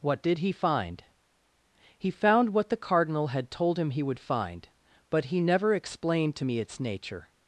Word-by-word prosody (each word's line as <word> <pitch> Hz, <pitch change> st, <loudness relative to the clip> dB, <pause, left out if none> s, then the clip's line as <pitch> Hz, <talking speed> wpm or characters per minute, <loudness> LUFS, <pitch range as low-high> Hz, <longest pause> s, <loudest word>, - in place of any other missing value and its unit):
What 145 Hz, -1 st, -1 dB
did 170 Hz, -1 st, +2 dB
he 190 Hz, +3 st, 0 dB
find?" 145 Hz, -, -1 dB, 0.9 s
"He 190 Hz, -, -3 dB
found 215 Hz, +3 st, +4 dB
what 210 Hz, -1 st, +2 dB
the 235 Hz, -1 st, -2 dB
Cardinal 160 Hz, -4 st, +2 dB
had 130 Hz, -2 st, -4 dB
told 175 Hz, 0 st, 0 dB
him 160 Hz, -4 st, -1 dB
he 145 Hz, +3 st, -2 dB
would 135 Hz, -3 st, -3 dB
find. 85 Hz, -7 st, -4 dB, 0.4 s
But 155 Hz, -2 st, +2 dB
he 180 Hz, +7 st, -1 dB
never 185 Hz, +5 st, +4 dB
explained 165 Hz, -4 st, -1 dB
to 135 Hz, -, -4 dB
me 120 Hz, -3 st, -1 dB
its 110 Hz, -, -9 dB
nature. 115 Hz, -8 st, -7 dB
160 Hz, 185 wpm, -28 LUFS, 135-180 Hz, 0.9 s, found